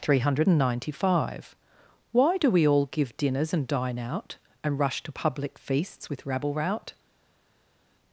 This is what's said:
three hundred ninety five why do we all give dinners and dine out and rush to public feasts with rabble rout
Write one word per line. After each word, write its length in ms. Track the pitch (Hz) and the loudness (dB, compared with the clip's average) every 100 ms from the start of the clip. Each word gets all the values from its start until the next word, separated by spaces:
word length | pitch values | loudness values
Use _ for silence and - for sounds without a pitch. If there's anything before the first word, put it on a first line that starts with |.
three 180 | - 139 | 2 2
hundred 300 | 135 135 160 | 2 2 4
ninety 680 | 160 135 120 - - 190 | 4 4 0 -4 -2 0
five 440 | 180 117 - - _ _ _ _ _ _ | 2 0 -6 -14 _ _ _ _ _ _
why 240 | 240 285 370 | 2 2 2
do 140 | 269 | 2
we 180 | 180 151 | 4 4
all 180 | 143 143 | 4 2
give 300 | 156 131 - | -2 -4 -2
dinners 360 | 139 131 156 | -2 0 -2
and 140 | 170 131 | -2 -2
dine 320 | 135 127 120 | -2 -2 -4
out 380 | 120 143 - - _ _ | -6 -6 -10 -20 _ _
and 160 | 151 143 | -4 0
rush 240 | 139 - | -2 -2
to 100 | - | -10
public 460 | - 156 139 139 - | -4 -4 -2 -8 -10
feasts 500 | - 135 185 - - | -2 -2 -2 -10 -10
with 200 | - 139 | -8 -4
rabble 260 | 131 143 | -4 -2
rout 400 | 147 160 208 - _ _ _ _ _ _ _ _ _ _ _ _ | -2 -2 -4 -8 _ _ _ _ _ _ _ _ _ _ _ _